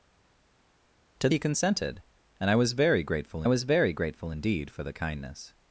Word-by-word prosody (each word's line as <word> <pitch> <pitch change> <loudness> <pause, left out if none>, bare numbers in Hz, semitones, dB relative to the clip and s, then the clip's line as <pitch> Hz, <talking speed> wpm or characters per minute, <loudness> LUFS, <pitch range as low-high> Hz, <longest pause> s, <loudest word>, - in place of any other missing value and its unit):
To 130 - +4
he 155 +3 +3
consented, 155 - 0 0.4
and 95 - 0
I 105 - +6
was 120 0 +4
very 145 +7 +4
grateful 80 0 -5
was 125 0 +4
very 150 +6 +3
grateful 85 0 -5
indeed 80 -1 -3
for - - -10
the - - -8
kindness. 70 -4 -8
110 Hz, 160 wpm, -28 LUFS, -, 0.4 s, I